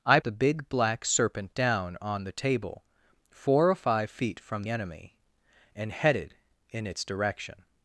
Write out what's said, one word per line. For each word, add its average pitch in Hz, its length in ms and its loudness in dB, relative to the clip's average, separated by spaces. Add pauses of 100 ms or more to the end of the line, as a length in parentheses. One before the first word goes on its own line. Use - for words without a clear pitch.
I 139 200 6
the 120 80 -2
big 139 380 0
black 117 340 0
serpent 107 500 0
down 104 460 0
on 104 240 -4
the 95 80 -8
table 123 540 -4 (440)
four 147 400 4
or 190 60 4
five 110 340 0
feet 110 300 -4
from 104 280 -6
enemy 101 500 -8 (560)
and 107 160 -6
headed 113 460 2 (340)
in 113 160 -6
its 92 180 -6
direction. 101 600 -4 (200)